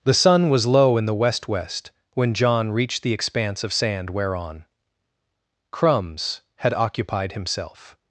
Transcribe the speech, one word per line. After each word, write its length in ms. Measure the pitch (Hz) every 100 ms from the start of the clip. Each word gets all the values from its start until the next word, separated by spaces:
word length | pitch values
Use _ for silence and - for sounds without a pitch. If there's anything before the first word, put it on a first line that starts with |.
The 120 | 139
sun 340 | 123 185 180 175
was 160 | 131
low 320 | 117 135 135 117
in 80 |
the 80 | 110
west 340 | 107 120 117 -
west 440 | 98 85 - - _ _
when 180 | - 123
John 380 | 113 123 117 110
reached 320 | 107 123 -
the 100 | 127
expanse 500 | 107 - 120 107 98
of 80 | 107
sand 380 | - 113 98 90
whereon 560 | 95 98 92 85 80 - _ _ _ _ _ _ _ _ _ _
"Crumbs" 720 | - 165 127 90 80 - - _
had 180 | _ 123
occupied 600 | 107 113 - 107 101 95
himself. 640 | 107 90 - 82 - - _ _